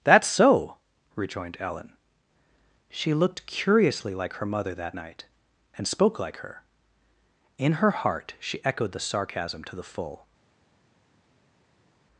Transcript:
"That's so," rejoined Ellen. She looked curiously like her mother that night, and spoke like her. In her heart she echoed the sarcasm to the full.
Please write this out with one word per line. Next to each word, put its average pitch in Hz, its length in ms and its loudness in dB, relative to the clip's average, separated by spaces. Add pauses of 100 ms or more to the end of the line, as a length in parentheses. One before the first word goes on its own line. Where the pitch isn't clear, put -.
"That's 175 240 8
so," 196 500 4 (380)
rejoined 92 440 -8
Ellen. 87 360 -8 (920)
She - 240 -2
looked 175 320 0
curiously 175 720 2
like 92 180 -6
her - 140 -6
mother 101 260 -2
that 85 240 -8
night, 82 320 -14 (500)
and 101 120 -6
spoke 214 320 2
like 82 180 -8
her. - 260 -16 (920)
In 143 160 2
her 202 180 4
heart - 480 -4
she - 240 -10
echoed 120 280 -2
the 95 80 -10
sarcasm 87 640 -6
to - 120 -14
the 90 80 -10
full. - 440 -10 (1900)